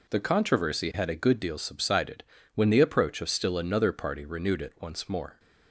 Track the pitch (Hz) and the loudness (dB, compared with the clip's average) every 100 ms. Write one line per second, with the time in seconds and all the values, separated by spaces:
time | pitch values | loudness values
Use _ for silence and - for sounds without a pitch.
0 | _ 107 - 185 208 - 82 76 82 90 | _ -2 2 2 2 2 0 -2 -4 -2
1 | 85 80 123 131 90 76 - - - 95 | -4 0 2 2 0 -6 -10 -6 0 0
2 | 73 - - - _ - 107 110 156 - | 0 -10 -20 -20 _ 2 4 6 6 4
3 | 80 - 82 - 95 90 87 107 107 - | 0 -2 -6 -2 -2 -2 0 2 2 0
4 | 76 71 73 82 92 90 76 _ 85 82 | -6 -6 -8 -4 0 0 -4 _ -12 -10
5 | - 90 71 - _ _ _ | -6 -6 -6 -14 _ _ _